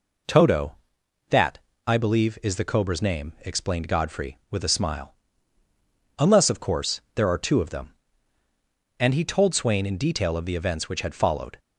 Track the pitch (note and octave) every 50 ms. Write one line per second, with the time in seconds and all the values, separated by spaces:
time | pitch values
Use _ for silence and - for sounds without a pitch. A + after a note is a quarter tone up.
0 | _ _ _ _ _ - - D3+ F3 C3+ F2+ D2+ C#2+ C#2+ - _ _ _ _ _
1 | _ _ _ _ _ _ - A#2+ F2 - - - _ _ _ _ _ - A#2 A#2
2 | A#2 G#2 A2 A2+ A2 A2+ A2 - - G#2+ F2+ - G#2+ - - A2+ G2 F#2 F2+ D#2+
3 | G#2+ G2+ F2 D2+ C#2+ D#2+ - - - F#2+ - - - - F2+ E2+ D#2+ D#2+ F#2 E2
4 | D#2+ D#2+ - - D2 C2+ - _ _ _ G#2 F#2+ E2 - - - G#2 D#2+ D2 D2
5 | C2+ - _ _ _ _ _ _ _ _ _ _ _ _ _ _ _ _ _ _
6 | _ _ _ - C#3 F#3 G#3+ G3+ - - A2 - - - F2 D2 C#2+ - - -
7 | _ _ _ - G#2+ F#2 F2 E2+ - - D3+ A#2 E2 - - C#2 C2+ C#2 _ _
8 | _ _ _ _ _ _ _ _ _ _ _ _ _ _ _ _ _ _ _ _
9 | A#2+ B2+ C3 D3+ E3+ - - - G3+ F#3+ - - - B2 G#2+ G2 F#2+ G2+ G2 F2+
10 | B2+ E3 E3 - G2 E2+ E2 E2 E2+ F#2 F2 E2+ E2+ F#2+ E2 D#2 - - F#2+ -
11 | - E2+ - - - F2+ D#2 C2 B1+ A#1 - _ _ _ _